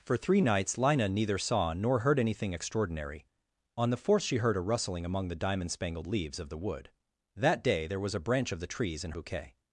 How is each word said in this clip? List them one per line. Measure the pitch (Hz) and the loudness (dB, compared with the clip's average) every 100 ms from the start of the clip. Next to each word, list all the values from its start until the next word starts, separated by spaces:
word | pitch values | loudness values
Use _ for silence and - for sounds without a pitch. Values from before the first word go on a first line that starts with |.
For | - 123 | 0 0
three | - 202 | 4 4
nights | 139 101 98 - | 6 4 0 2
Lina | 131 151 101 | 2 4 2
neither | 101 107 98 | 2 2 0
saw | - 113 82 | 2 2 2
nor | 82 113 127 | 0 0 2
heard | 123 147 | 2 2
anything | 113 107 104 | 2 0 -4
extraordinary; | 85 - 110 98 78 73 76 _ _ _ _ _ - | -4 -4 -2 0 -2 -6 -10 _ _ _ _ _ -2
on | 120 | 0
the | 120 | 0
fourth | - 208 | 2 2
she | - 127 | 4 0
heard | 117 98 | 2 2
a | |
rustling | 90 117 - 87 | 0 0 0 -4
among | 87 95 92 | -2 -2 -2
the | |
diamond | 82 95 98 85 | -2 -2 -2 -4
spangled | - 90 82 80 | -4 -4 -4 -4
leaves | 110 78 80 | -2 -2 -8
of | 73 | -8
the | 80 | -6
wood. | 98 73 - _ _ _ _ | -6 -6 -12 _ _ _ _
That | - 139 156 | 0 0 2
day | 131 90 80 | 2 0 0
there | 95 | -2
was | 101 | -2
a | 101 | -2
branch | 80 127 123 | 0 0 0
of | 85 | -6
the | 82 | -8
trees | - 104 78 | -4 -4 -4
in | 85 | -6
bouquet. | 80 - 82 - _ _ | -8 -8 -8 -8 _ _